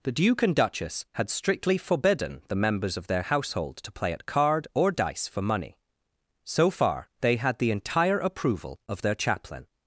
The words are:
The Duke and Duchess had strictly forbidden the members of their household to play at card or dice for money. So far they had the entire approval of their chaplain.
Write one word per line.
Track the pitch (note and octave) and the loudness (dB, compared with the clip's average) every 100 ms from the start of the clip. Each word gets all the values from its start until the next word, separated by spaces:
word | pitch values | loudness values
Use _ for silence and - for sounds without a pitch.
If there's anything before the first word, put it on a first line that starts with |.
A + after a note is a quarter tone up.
The | - | -2
Duke | A#2+ G3 B3 | 2 2 4
and | G#3+ | 2
Duchess | D3 A#2+ - E2 - - | 4 2 0 -8 -8 -8
had | - G#2 | -4 -4
strictly | - - G3 F3+ F#3+ | -2 -2 0 0 0
forbidden | - D#3+ F#3 G3 C#2+ C2+ _ | 0 2 2 2 -2 -8 _
the | |
members | G2 G#2+ G2+ G2 F2+ | 0 2 2 -2 -4
of | F2 | -2
their | F#2 | -2
household | F2+ D3 - - D2 - | 2 -2 -2 -4 -6 -8
to | - | -16
play | - F#2 | -4 -4
at | D#2+ - | -4 -2
card | D3 D3 D#3 D3 | 2 2 0 -2
or | B2+ F#3+ | 0 2
dice | E3+ E2+ C2+ - | 2 -2 -2 -6
for | - | -4
money. | G2+ G#2+ C#2 _ _ _ _ _ _ _ | -2 -2 -4 _ _ _ _ _ _ _
So | - - E3+ | -6 2 2
far | - A2+ C2+ - _ | 4 0 0 -10 _
they | A#2+ A#2+ | 0 2
had | C3 A#2+ | 0 0
the | A#2 | 0
entire | G#2 - E3 F3 G3+ | 0 -2 0 2 0
approval | F#3 - C#3+ F#2 C#2 C2+ - | -2 -2 -2 0 -6 -14 -10
of | G2 | -4
their | G#2 G#2+ | -2 0
chaplain. | - G2+ - C2+ - _ | 0 -2 -6 -14 -16 _